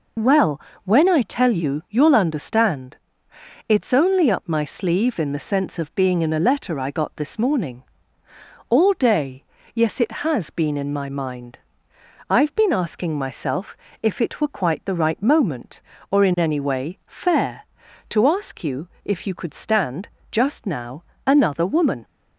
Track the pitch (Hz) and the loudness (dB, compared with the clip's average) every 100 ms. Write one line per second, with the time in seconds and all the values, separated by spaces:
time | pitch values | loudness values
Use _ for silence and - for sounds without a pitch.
0 | _ - 226 294 180 139 - - - 233 | _ -2 2 4 2 -2 -12 -16 2 4
1 | 349 339 226 - 247 190 151 143 _ 214 | 4 2 0 0 2 2 0 -4 _ 2
2 | 311 254 175 147 - 220 226 139 127 - | 4 4 2 -2 -2 0 0 -2 -10 -18
3 | _ _ _ - - - - 208 - 254 | _ _ _ -20 -20 -20 0 0 2 2
4 | 370 381 294 185 - 156 151 - 180 175 | 4 4 2 2 -2 -2 -2 -4 0 2
5 | 240 196 143 139 - 196 180 - 156 - | 0 0 -2 -4 -2 -2 -2 -6 -6 0
6 | 185 180 160 156 190 285 - 147 135 160 | 2 2 0 2 2 0 -2 -4 -4 -2
7 | 151 - 151 - 247 294 151 123 _ _ | -4 -4 -6 -2 0 0 -2 -8 _ _
8 | _ _ _ - - - _ 262 381 - | _ _ _ -20 -20 -20 _ 4 4 2
9 | 247 185 139 131 _ _ _ - 226 - | 2 2 -2 -10 _ _ _ 0 0 0
10 | 254 - 311 277 165 - 156 143 143 147 | -4 -2 -2 -2 -2 -2 -2 -2 -2 -4
11 | 139 143 131 123 123 - _ _ _ _ | -4 -6 -6 -8 -14 -20 _ _ _ _
12 | - - - 202 294 - 427 208 175 - | -20 -20 0 2 2 2 2 2 -2 -4
13 | 170 151 135 - 147 139 202 - - - | -4 -2 -4 -4 -2 -2 -4 -20 -20 -4
14 | 220 - 254 - 294 - 175 156 - 175 | -4 0 -4 -2 -6 -2 -2 -2 -4 -2
15 | 160 160 214 320 202 123 - - _ - | -2 0 2 2 2 -4 -10 -18 _ -20
16 | - 202 196 175 165 147 139 131 139 185 | -2 2 2 2 0 0 -2 -2 -4 -10
17 | _ - 359 311 139 120 - _ - - | _ -6 0 0 0 -6 -20 _ -20 -20
18 | _ 214 247 381 - - 156 127 175 _ | _ 2 2 2 -4 -8 -6 -6 -10 _
19 | - 202 202 175 160 - - 214 139 135 | -6 -4 -4 -6 -8 -10 -2 0 0 -6
20 | - _ _ - 277 - 202 135 120 143 | -10 _ _ -2 -2 -2 -6 -6 -8 -12
21 | _ _ - 285 180 139 180 294 294 123 | _ _ 2 4 2 0 0 2 0 -2
22 | - _ _ | -8 _ _